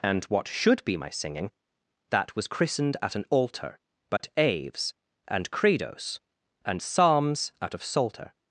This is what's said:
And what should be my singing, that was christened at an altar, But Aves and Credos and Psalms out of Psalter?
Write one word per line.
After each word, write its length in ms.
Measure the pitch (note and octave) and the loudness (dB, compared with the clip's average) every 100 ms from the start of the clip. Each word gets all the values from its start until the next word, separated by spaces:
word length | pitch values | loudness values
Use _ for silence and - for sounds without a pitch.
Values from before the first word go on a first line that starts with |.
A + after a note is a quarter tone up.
And 220 | G2+ F#2+ | 0 0
what 220 | - G2+ - | 0 -2 -2
should 360 | - G#3+ B3+ | 2 4 4
be 140 | - F2 | 2 -2
my 120 | C#2+ | -4
singing, 420 | - D#2 D2 G2 _ _ _ _ _ _ | -8 -6 -4 -6 _ _ _ _ _ _
that 260 | G#2 - | 0 0
was 120 | - - | -6 -6
christened 500 | - E3 - C#3+ C#3 | -2 0 2 -2 0
at 140 | G2 | -4
an 100 | G#2 - | -4 2
altar, 480 | C#3 B2+ - C#2 - _ _ _ | 2 2 -4 -12 -12 _ _ _
But 180 | G#2 - | -4 -2
Aves 580 | - D3+ F2 C#2 - - - _ _ - | 0 2 0 -6 -6 -8 -8 _ _ -4
and 220 | G2 F2+ | -4 -2
Credos 680 | - G#3 E3+ - - - - _ _ _ _ | 2 4 4 -2 -8 -12 -12 _ _ _ _
and 160 | - F#2 | -4 -4
Psalms 720 | - - F3 D3 D3 D3 - _ | -2 4 6 6 2 -2 -6 _
out 120 | - | -8
of 100 | - | -6
Psalter? 500 | - D3+ A#2+ - - _ _ | -2 0 0 -4 -16 _ _